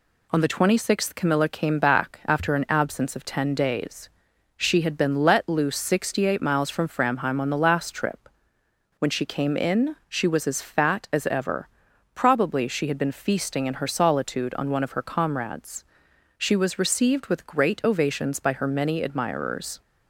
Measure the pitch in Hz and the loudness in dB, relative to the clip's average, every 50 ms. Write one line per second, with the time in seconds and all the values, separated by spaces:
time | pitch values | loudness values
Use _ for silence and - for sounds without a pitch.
0 | _ _ _ _ _ _ - 165 160 156 - - 185 190 220 226 - - 214 - | _ _ _ _ _ _ 0 0 2 0 2 2 4 4 4 2 2 0 0 0
1 | - - - - - 165 156 151 156 156 - - 165 151 156 151 151 143 139 - | 0 -8 -6 -2 0 2 4 2 2 0 0 -2 -2 0 0 2 4 4 4 4
2 | - - - - - - 151 151 - - 147 139 139 - 156 156 151 143 - - | 2 0 -12 -10 0 0 0 0 2 0 0 0 0 2 2 2 2 0 -2 -4
3 | 127 120 - 131 - - - 143 139 143 143 139 143 131 123 104 - - - - | -4 -4 -4 -10 -12 -6 -4 -2 -2 0 0 0 0 0 0 -2 -6 -8 -12 -16
4 | - - _ _ _ _ _ _ _ _ _ _ - - - 175 160 165 151 - | -20 -20 _ _ _ _ _ _ _ _ _ _ -2 2 2 2 2 0 0 0
5 | 147 139 139 139 147 160 190 208 - - 165 156 147 143 - - - - 185 180 | 0 2 2 4 6 6 6 4 2 0 0 0 0 0 -2 -4 0 0 0 0
6 | - - - - 196 196 196 - - 147 143 139 143 - - - 165 160 - - | 0 -4 -2 0 0 0 0 0 0 0 0 0 0 -2 -2 -2 -4 -2 0 -2
7 | 127 120 123 123 131 131 131 139 135 139 147 143 156 165 170 170 - - - - | 0 0 0 -2 -2 -2 -2 -2 -2 -2 0 2 4 4 4 2 0 -8 -8 -6
8 | - - - _ _ - _ _ _ _ _ _ _ _ _ _ _ _ _ _ | -6 -6 -6 _ _ -20 _ _ _ _ _ _ _ _ _ _ _ _ _ _
9 | 151 147 - - 147 - - - 143 147 147 - - 170 185 220 262 302 311 _ | -2 -2 0 -2 -4 -4 -2 -2 -2 0 0 0 0 0 2 2 0 0 -4 _
10 | _ _ - - - 175 160 156 - 143 135 - - - - - 147 151 185 202 | _ _ -4 0 0 2 2 2 0 0 -4 -4 -8 -2 2 2 4 4 2 -2
11 | - _ - 151 - - - 135 131 - 87 - - _ _ _ _ _ _ _ | -4 _ -2 -2 0 0 -2 -2 -2 -4 -6 -6 -8 _ _ _ _ _ _ _
12 | _ _ _ - - 247 262 233 202 156 147 139 120 123 - - 156 139 147 139 | _ _ _ 2 4 4 4 4 2 0 0 -2 -2 -2 -2 -4 -2 -2 -2 0
13 | 143 139 - - - - 202 185 - - - 139 135 131 135 - 139 131 - - | -2 -2 -2 -2 -2 0 0 0 -2 -4 -4 -4 -4 -4 -4 -4 -6 -6 0 2
14 | 175 170 151 139 131 - - 127 123 127 - - 139 139 139 139 135 - - 131 | 4 4 4 2 0 -2 -4 -4 -4 -4 -4 -4 -2 -2 0 -2 -2 -2 -4 -8
15 | - - - 170 165 156 143 131 117 107 - 73 _ - - - _ _ _ _ | -8 -4 -2 -2 0 0 -2 -4 -4 -6 -8 -10 _ -14 -16 -16 _ _ _ _
16 | _ _ _ _ _ _ _ _ - - 214 190 185 180 - - 190 - - - | _ _ _ _ _ _ _ _ 0 0 2 2 2 0 0 -2 -2 -2 0 2
17 | 247 247 269 277 - - 180 - - - - 147 139 160 208 - - 226 220 165 | 2 2 0 -2 -2 -4 -4 -4 -4 -6 0 2 2 2 0 0 0 0 2 2
18 | 151 143 - - 143 139 143 - - 143 131 - 139 139 139 139 143 156 160 165 | 0 0 0 -2 -4 -4 -4 0 -2 -2 0 0 -4 -2 -2 0 0 -2 -2 -2
19 | - - 139 135 123 107 71 69 71 62 60 - - - - - _ _ _ _ | -4 -4 -4 -4 -4 -4 -4 -6 -6 -6 -6 -8 -8 -12 -12 -14 _ _ _ _
20 | _ | _